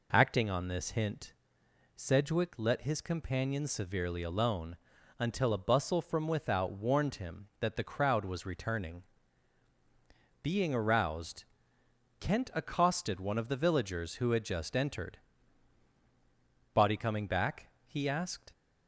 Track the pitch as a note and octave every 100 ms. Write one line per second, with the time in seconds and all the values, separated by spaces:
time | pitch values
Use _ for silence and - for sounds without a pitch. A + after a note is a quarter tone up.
0 | _ G2+ - C3 A2 F#2 F2+ F2+ - -
1 | G#2+ - - _ _ _ _ _ _ -
2 | - C3+ C#3+ D#3+ F3 - A2 B2 C3+ D3+
3 | - E3 - C3 C3+ C#3+ D3 - F#2 F#2+
4 | F2 F2 E2+ F#2 A#2 F#2+ E2 F2 _ -
5 | - - A#2+ - B2+ G#2 F#2+ C3 - F3
6 | - D#3+ D#3 D#3 - F#2+ F#2+ G2 A2 C#3+
7 | D3 - F2+ E2+ G2+ _ A2 - - -
8 | C#3+ A2+ G2 F2+ F#2+ F2 - A2+ E2+ F2
9 | - _ _ _ _ _ _ _ _ _
10 | _ - _ _ C#3+ G3 F3 B2+ G#2+ A2+
11 | F2 D#2+ E2+ - - _ _ _ _ _
12 | _ _ - A3 B3+ D#3+ - - F3 -
13 | - F2+ F#2+ A2 A2+ C3 E3+ D#3 G2 F2
14 | E2+ - A#2+ A#2 G#2+ F2 E2 B2+ C#3+ -
15 | F2+ - _ _ _ _ _ _ _ _
16 | _ _ _ _ _ _ _ - G#2 G#2
17 | A#2 G#2+ G#2 F2+ A#2 - - _ _ D3+
18 | C#3 D3 F3+ - - _ _ _